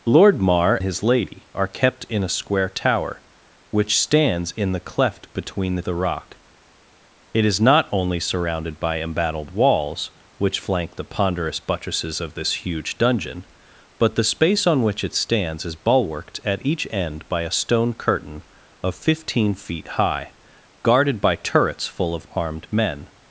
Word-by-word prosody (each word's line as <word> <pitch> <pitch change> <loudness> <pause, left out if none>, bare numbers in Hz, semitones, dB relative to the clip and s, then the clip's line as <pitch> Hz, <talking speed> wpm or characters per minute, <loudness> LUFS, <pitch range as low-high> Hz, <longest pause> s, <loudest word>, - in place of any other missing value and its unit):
"Lord 185 - +8
Mar 90 -2 +4
his 95 -1 -3
lady 120 -2 +1
are 95 - 0
kept 130 +7 0
in 105 -3 -2
a 95 - -3
square 95 +2 0
tower - - 0 0.5
which 105 -1 +3
stands 90 - +3
in 100 -4 -2
the 90 - -3
cleft - - -2
between 95 -2 -4
the 90 - -3
the 90 - -3
rock. 90 +1 -3 1.0
It 110 -1 +4
is 105 -1 +2
not 140 +7 +7
only 90 -3 0
surrounded 85 -2 -2
by 80 -1 -1
embattled 80 -2 -3
walls, 75 - +2 0.3
which - - +1
flank 90 -4 -3
the - - -8
ponderous 90 -5 -1
buttresses 80 +1 -3
of 80 -3 -7
this - - -2
huge 80 -3 -4
dungeon, 120 -9 0 0.5
but 110 -1 +3
the 115 - +2
space 180 - +3
on 145 -7 +4
which 105 -2 0
it - - -4
stands 90 -7 0
is 85 -2 -6
bulwarked 100 -4 0
at 100 +3 -2
each 155 +2 0
end 80 -6 -4
by 85 -2 -2
a 85 0 -4
stone 120 +4 +2
curtain 75 -8 -3 0.4
of 95 0 -1
fifteen 140 -10 +1
feet 90 -5 -9
high, - - 0 0.5
guarded 125 -1 +4
by - - +4
turrets - - +1
full 85 -2 -3
of 80 - -7
armed 80 -1 -4
men. 105 -10 -1
95 Hz, 160 wpm, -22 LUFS, 85-115 Hz, 1.0 s, Lord